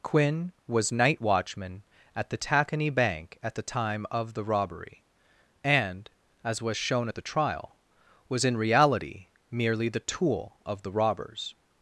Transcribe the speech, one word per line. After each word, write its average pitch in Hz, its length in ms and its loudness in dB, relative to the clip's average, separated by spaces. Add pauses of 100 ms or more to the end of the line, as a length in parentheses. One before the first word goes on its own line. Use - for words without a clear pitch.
Quinn 156 480 0 (160)
was 113 240 0
night 120 300 2
watchman 95 640 0 (320)
at - 140 -4
the - 80 -4
Tacony 151 520 0
bank 107 540 0
at 113 120 -6
the 110 60 -6
time 107 480 -4
of 113 240 -4
the 110 100 -6
robbery, 98 600 -2 (600)
and, 104 460 0 (340)
as 113 180 -2
was 113 140 -2
shown 120 320 -2
at 110 100 -6
the - 60 -10
trial, 131 540 -4 (520)
was 123 160 0
in 123 120 4
reality 110 720 4 (220)
merely 117 380 2
the 113 120 -2
tool - 640 -2
of 101 180 -6
the 95 100 -8
robbers. 107 640 -2 (280)